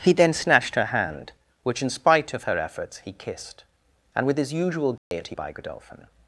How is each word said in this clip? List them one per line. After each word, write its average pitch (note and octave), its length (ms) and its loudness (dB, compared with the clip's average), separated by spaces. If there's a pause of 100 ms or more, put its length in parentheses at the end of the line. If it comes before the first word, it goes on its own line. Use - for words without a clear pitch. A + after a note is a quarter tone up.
He F3+ 100 8
then E3 200 6
snatched - 400 2
her A2+ 120 2
hand, E2+ 460 -4 (300)
which B2 220 -2
in C3 80 0
spite D#3+ 420 2
of A#2+ 120 -8
her F#2 140 -2
efforts E2 420 -6
he - 120 -12
kissed, - 540 -14 (500)
and A2+ 100 0
with C#3 120 0
his C#3 160 -2
usual D#3+ 400 -2
gaiety - 420 -10
by D2+ 180 -8
Godolphin. - 540 -16 (200)